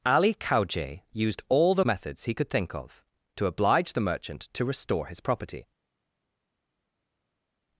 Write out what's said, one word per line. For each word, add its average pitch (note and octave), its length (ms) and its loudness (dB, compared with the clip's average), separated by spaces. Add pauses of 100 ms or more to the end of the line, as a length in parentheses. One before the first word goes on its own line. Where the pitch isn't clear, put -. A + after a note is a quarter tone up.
Ali E3 280 4
Khaujeh F2 680 -2 (120)
used A2 340 -2
all E3 280 4
the F#3 100 2
methods F2+ 400 -2
he A2+ 100 -2
could - 160 -2
think G2 240 -2
of C2 260 -12 (360)
to G2+ 100 0
oblige G#2+ 460 2
the B2 80 -2
merchant D#2+ 520 -4
to B2 120 -2
restore G2+ 420 -2
his - 140 -12
property. E2 460 -6 (2250)